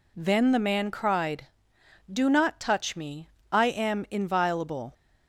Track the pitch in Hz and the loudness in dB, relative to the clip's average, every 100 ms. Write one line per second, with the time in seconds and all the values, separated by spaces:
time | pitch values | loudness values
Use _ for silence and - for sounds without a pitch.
0 | _ 170 165 208 254 254 208 202 202 - | _ -6 0 4 4 4 2 0 -2 -2
1 | 214 190 160 151 - _ _ _ _ - | 0 0 0 -6 -12 _ _ _ _ -20
2 | - 196 269 294 320 - - 202 - 170 | -8 0 4 4 2 -2 -2 -2 -2 -8
3 | 151 147 165 _ _ 208 240 - 220 208 | -8 -10 -14 _ _ 2 2 0 -2 -2
4 | - 208 190 185 180 170 160 143 120 _ | -4 -4 0 0 2 0 -4 -6 -8 _
5 | _ _ | _ _